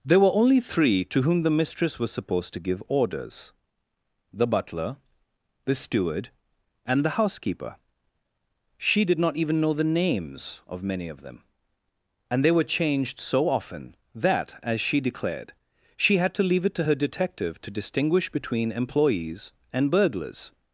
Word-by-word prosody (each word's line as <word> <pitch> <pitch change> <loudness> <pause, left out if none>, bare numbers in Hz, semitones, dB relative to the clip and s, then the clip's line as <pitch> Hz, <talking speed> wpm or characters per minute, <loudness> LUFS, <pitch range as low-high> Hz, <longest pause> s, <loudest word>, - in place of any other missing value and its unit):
There 175 +4 +6
were 195 -1 +7
only 250 +5 +6
three 155 - +2
to 135 - +1
whom 170 +5 +2
the 160 - +3
mistress 160 0 0
was 115 -2 -2
supposed 90 -1 -3
to - - -6
give 90 +2 -4
orders, 140 0 -3 0.8
the - - +1
butler, - - -3 0.7
the - - +1
steward, - - -2 0.6
and 135 +4 +2
the 160 +8 +1
housekeeper; 205 -3 -3 1.0
she 210 0 +3
did 180 -3 +2
not 165 -2 +1
even 160 -1 +1
know 155 0 +2
the 155 +1 0
names 100 - -2
of 90 0 -9
many 95 -3 -4
of 75 -4 -12
them, - - -17 0.9
and 125 +2 +1
they 155 - +6
were 165 -1 +3
changed 140 -6 -1
so - - +2
often, 65 -2 -4 0.2
that, - - 0
as 115 -2 -1
she 145 - +2
declared, 130 -3 -5 0.4
she 200 -1 +5
had 185 +1 +1
to 200 -3 +1
leave 180 +1 +2
it 200 - +1
to 165 - -1
her 150 -1 +3
detective 145 - -3
to 105 -1 -12
distinguish 155 - 0
between 115 -6 -2
employees 120 - -1 0.2
and 140 +4 +1
burglars. 190 -2 0
150 Hz, 160 wpm, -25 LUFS, 115-175 Hz, 1.0 s, were